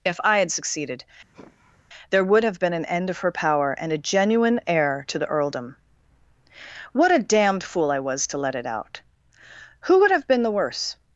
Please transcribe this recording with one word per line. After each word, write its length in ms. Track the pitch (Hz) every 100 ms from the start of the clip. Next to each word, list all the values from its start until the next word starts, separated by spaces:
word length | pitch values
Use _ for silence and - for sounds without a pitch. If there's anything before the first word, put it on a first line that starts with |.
If 160 | 185 175
I 160 | 214 208
had 120 | 185
succeeded, 520 | - - - 139 123 - - - - - _ _ _ _ - -
there 140 | 190
would 180 | 190 214
have 160 | 226 180
been 140 | 180
an 120 | 170 -
end 220 | 175 180
of 120 | 175
her 100 | 180
power, 400 | - 160 147 139 -
and 140 | 160
a 60 | 156
genuine 600 | - 196 202 226 233 240 -
heir 380 | 165 147 139 143
to 120 | 156
the 100 | 151
earldom! 480 | 151 143 139 123 - _ _ _ _ _ _ _ - - - -
What 220 | 240 359
a 100 | 339
damned 400 | 196 214 202 196
fool 300 | - 180 147
I 80 | 139
was 260 | 135 135 -
to 120 | 143
let 180 | 139 131
it 100 | 123
out! 340 | 110 - - _ _ _ _ - - - _
Who 180 | - 381
would 100 | 392
have 160 | 359 269
been 160 | 247
the 80 | 226
worse!" 460 | 202 139 - - - _